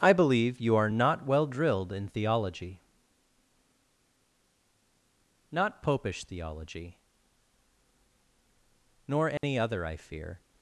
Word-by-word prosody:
I 190 - +11
believe 125 -9 +3
you 115 -1 +4
are 110 0 +3
not 120 +6 +2
well 145 +3 +3
drilled 125 - 0
in 100 +1 -7
theology."" 95 -5 -3 2.7
Not 195 +6 -1
popish 125 - -2
theology."" 85 0 -12 2.1
Nor 150 +3 +2
any 145 -3 -2
other, 115 -5 -1
I 80 -1 -7
fear. 85 +3 -13
110 Hz, 95 wpm, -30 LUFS, 90-140 Hz, 2.7 s, I